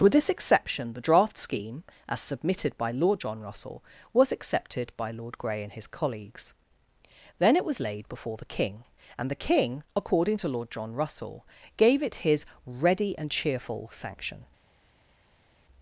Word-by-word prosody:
With 200 +1 +7
this 295 +6 +8
exception 125 - +5
the 125 0 -9
draft 180 +7 +5
scheme 115 +10 +2 0.3
as - - +1
submitted 150 +1 +3
by 115 0 -3
Lord 180 - +1
John 110 -5 -7
Russell 100 -1 -10 0.3
was 260 +3 +6
accepted 120 -1 -1
by 115 -1 -5
Lord 115 +1 -11
Grey 105 -1 -5
and 105 +1 -11
his 110 -2 -6
colleagues. 115 -9 -4 0.9
Then - - +6
it 365 - +1
was 295 -7 0
laid 105 -1 -6
before 110 -1 -9
the - - -15
King, 105 +4 -5 0.3
and 120 +2 -4
the 140 - -7
King, 145 - +1
according 200 +1 +1
to 195 -5 -1
Lord 120 -3 -6
John 110 0 -8
Russell, 150 +4 -5 0.3
gave 250 +6 +5
it 285 - -4
his 150 -1 +4 0.2
ready 175 +11 0
and 150 -2 -8
cheerful 135 -4 -3
sanction. - - -7
135 Hz, 160 wpm, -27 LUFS, 115-185 Hz, 0.9 s, this